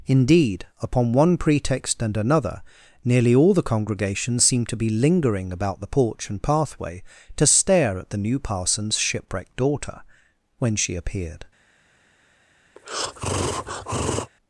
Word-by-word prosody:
Indeed, 135 - +3 0.2
upon 120 -2 -1
one 160 +6 +5
pretext 145 -6 -1
and 110 -2 -3
another 145 +9 0 0.4
nearly 120 -1 +3
all 155 +11 +6
the 170 -5 +1
congregation 110 +2 -3
seemed 120 -2 +5
to 120 - -5
be 115 0 -2
lingering 110 - +1
about 95 +1 -5
the 100 - -11
porch 120 -2 -1
and 100 -2 -8
pathway 140 - -3 0.3
to 150 - +3
stare 160 - +5
at 90 - -13
the 105 - -7
new 110 +7 -2
parson's 105 0 -1
shipwrecked - - -4
daughter 140 +3 -3 0.6
when 120 -5 -1
she 100 -3 0
appeared. 85 0 -10
120 Hz, 125 wpm, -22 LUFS, 100-140 Hz, 0.6 s, all